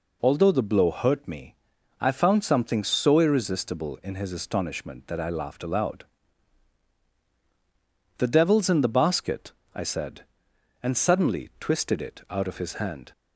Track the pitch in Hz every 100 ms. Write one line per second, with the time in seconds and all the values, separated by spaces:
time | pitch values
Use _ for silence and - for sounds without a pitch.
0 | _ _ 127 147 196 147 104 104 87 -
1 | 123 143 - 76 64 _ _ _ _ _
2 | 127 127 180 208 - 135 117 110 101 -
3 | 143 156 160 143 98 92 - 82 78 67
4 | 95 95 98 87 - 104 85 - - 64
5 | - 85 82 82 71 - 85 95 101 -
6 | - _ _ _ _ _ _ _ _ _
7 | _ _ _ _ _ _ _ _ _ _
8 | _ - 123 151 170 214 190 170 123 123
9 | 160 175 - 64 - _ _ - 85 82
10 | 73 - - _ _ _ _ _ 123 127
11 | - 185 156 82 64 _ - 156 - 87
12 | 69 - - 98 95 - 87 - 104 73
13 | 64 _ _